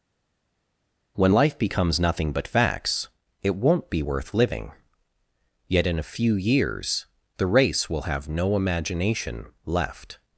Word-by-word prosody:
When 95 +1 +5
life 145 +8 +5
becomes 90 -6 0
nothing 85 -3 0
but - - -4
facts - - +1 0.3
it 100 0 +1
won't 160 - +2
be 80 -5 -1
worth 70 +3 -5
living; 120 +2 0 0.9
yet 90 0 +2
in 85 -2 -1
a 80 - -6
few 115 -2 +1
years 115 +8 0 0.3
the 95 - +1
race 130 +7 +4
will - - -4
have 70 +2 -5
no 90 +6 0
imagination 90 - -2 0.2
left. - - -4
95 Hz, 135 wpm, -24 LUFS, 85-110 Hz, 0.9 s, When